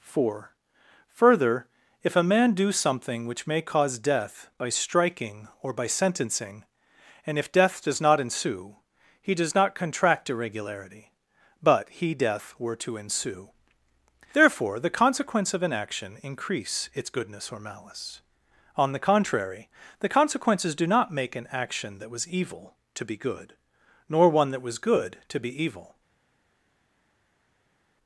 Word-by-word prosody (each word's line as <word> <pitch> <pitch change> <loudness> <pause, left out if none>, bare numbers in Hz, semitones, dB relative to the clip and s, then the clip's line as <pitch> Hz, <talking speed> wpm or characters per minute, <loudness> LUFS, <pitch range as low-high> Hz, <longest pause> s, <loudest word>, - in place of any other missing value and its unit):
Four: - - -3 0.5
Further, 130 - +5 0.3
if 175 0 -1
a 175 - +6
man 225 +6 +5
do 195 +1 +1
something 125 - -1
which 120 +5 -8
may 155 +1 0
cause 145 -6 0
death, 140 +3 -2
by 125 - -5
striking, 120 -7 0
or 135 - -5
by 125 -2 -4
sentencing, 115 - -1 0.6
and 155 -1 -4
if 145 - -2
death 185 0 +4
does 145 -2 -1
not 150 0 +6
ensue, 105 -6 -4 0.4
he 195 -1 -1
does 165 -3 0
not 195 0 +4
contract 170 -1 +1
irregularity: 105 -3 -8 0.5
but - - +5
he 165 -2 -4
death 105 -7 -2
were 115 -2 -5
to 115 -1 -7
ensue. 105 -2 -5 0.8
Therefore 305 0 +5
the 175 - -1
consequence 235 - +2
of 190 - -2
an 180 -2 0
action 105 -2 -6
increase 135 -2 -4
its - - -7
goodness - - -7
or - - -11
malice. - - -13 0.5
On 140 -2 +2
the 140 - -6
contrary, 150 - +1 0.3
The 205 -2 -1
consequences 235 - +2
do 170 +1 0
not 225 -2 +3
make 130 -3 -4
an 125 -1 -9
action 120 -6 -5
that 105 +1 -14
was 120 +7 -5
evil, 180 0 -6 0.2
to - - -6
be - - -8
good; - - -8 0.5
nor 170 +3 +7
one 155 -3 +3
that 135 -1 -6
was 115 -1 -6
good, - - 0
to - - -5
be 125 +6 -5
evil. 165 - -7
145 Hz, 145 wpm, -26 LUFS, 115-180 Hz, 0.8 s, nor